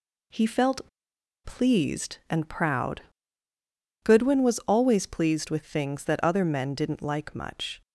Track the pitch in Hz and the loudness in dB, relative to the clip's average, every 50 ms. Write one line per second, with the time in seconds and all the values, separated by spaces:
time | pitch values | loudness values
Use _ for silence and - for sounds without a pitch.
0 | _ _ _ _ _ _ - - 220 220 - - 254 262 262 - - _ _ _ | _ _ _ _ _ _ -2 -2 -2 0 2 2 2 2 0 -4 -10 _ _ _
1 | _ _ _ _ _ _ _ _ _ - - - 247 254 254 190 143 - - - | _ _ _ _ _ _ _ _ _ -16 -4 0 2 2 4 2 2 0 -4 -6
2 | - - - - _ _ - 160 156 _ - - 170 156 139 123 - - - - | -8 -12 -12 -18 _ _ -4 -4 -4 _ -4 -4 -2 -2 0 -2 -4 -4 -6 -10
3 | - _ _ _ _ _ _ _ _ _ _ _ _ _ _ _ _ _ _ _ | -14 _ _ _ _ _ _ _ _ _ _ _ _ _ _ _ _ _ _ _
4 | _ - 220 220 247 262 285 269 262 240 233 - - - 196 226 254 262 226 196 | _ 6 6 6 6 4 2 4 4 2 0 0 0 2 2 4 4 4 2 2
5 | - - - - 165 160 160 151 - - 156 151 - - - 156 143 139 143 139 | 0 -4 -4 0 0 0 0 0 -2 -4 -6 -6 -6 -6 -6 -4 -4 -4 -6 -6
6 | - - 156 - - 165 175 196 185 165 147 135 127 139 139 135 151 160 151 - | -2 -2 -2 0 0 0 0 2 0 0 0 -2 -4 -4 -4 -4 -4 -4 -4 -6
7 | - 147 147 151 151 - - - - - - - - - - - _ _ | -4 -4 -4 -6 -6 -10 -12 -10 -12 -10 -10 -10 -10 -10 -10 -14 _ _